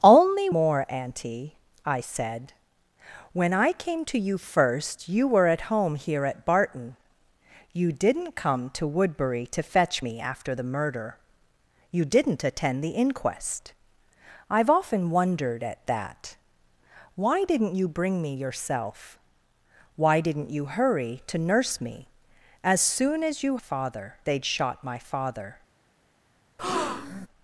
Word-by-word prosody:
"Only 375 - +10
more, 155 - +3
auntie," 125 +2 -8 0.3
I 140 -4 0
said. 115 +1 -6 0.8
"When 175 0 +2
I 255 - +5
came 340 -2 -4
to 255 - -1
you 195 -2 -1
first, 135 +4 0
you 235 +9 +3
were 195 -8 +6
at 165 +5 +1
home 200 -8 +1
here 145 0 -2
at 135 - -4
Barton. 130 - +1 0.7
You 175 -1 0
didn't 260 - +1
come 135 - -2
to 155 - -3
Woodbury 145 -8 0
to 165 - -3
fetch 180 -2 +2
me 115 -3 -7
after 130 +2 -5
the 130 - -6
murder. 130 -3 -4 0.7
You 175 -1 +1
didn't 250 - +3
attend 140 0 -1
the 165 - -4
inquest. 255 +4 -2 0.8
I've 225 +6 +4
often 225 - +3
wondered 170 -9 0
at - - -8
that. - - -5 0.8
Why 235 - +2
didn't 245 - +1
you 190 -1 +1
bring 175 +2 -1
me 150 -3 -4
yourself? 130 -2 -6 0.8
Why 155 0 +5
didn't 155 -3 -3
you 145 -1 -4
hurry 140 - 0
to 175 - -4
nurse 220 +10 +2
me - - -10 0.5
as 185 0 +4
soon 300 +5 +3
as 315 -1 -2
you 275 -2 0
father 130 - -6
they'd 140 -2 -1
shot 130 +2 -1
my 125 -1 -7
father?" 125 -6 -7
165 Hz, 135 wpm, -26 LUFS, 130-215 Hz, 0.8 s, Only